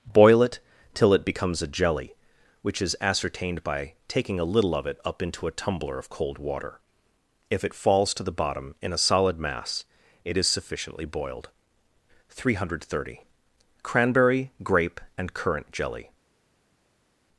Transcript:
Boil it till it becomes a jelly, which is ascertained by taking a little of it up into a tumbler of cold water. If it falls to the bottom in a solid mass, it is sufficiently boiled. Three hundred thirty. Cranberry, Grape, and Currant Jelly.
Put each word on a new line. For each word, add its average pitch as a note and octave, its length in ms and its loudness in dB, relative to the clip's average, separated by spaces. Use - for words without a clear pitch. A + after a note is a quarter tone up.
Boil A2+ 380 10
it B2 160 -2
till G#2 200 6
it F#2 120 4
becomes F2 360 -2
a E2 60 -4
jelly, D2+ 480 -2
which - 180 -4
is F2+ 200 -2
ascertained F#2 640 -4
by D2 300 -6
taking G2+ 320 -4
a E2 60 0
little F#2 300 2
of C#2+ 120 -4
it C#2 180 -6
up F2+ 180 -6
into E2+ 240 -6
a D#2+ 60 -4
tumbler D#2 460 -6
of - 100 -12
cold C#2+ 300 -6
water. C#2+ 420 -8
If G2+ 140 -2
it - 100 -6
falls G2 400 4
to - 80 -8
the F#2 100 -4
bottom C#2 480 -4
in F#2 120 -6
a E2 60 -4
solid F#2 400 2
mass, C#2+ 460 -6
it F2+ 120 -4
is F2+ 100 2
sufficiently - 580 -6
boiled. C#2 440 -8
Three B2 240 -2
hundred F2 300 -4
thirty. C2 380 -8
Cranberry, B2+ 680 2
Grape, F2 380 0
and F2+ 160 -8
Currant - 400 -4
Jelly. A#1+ 380 -8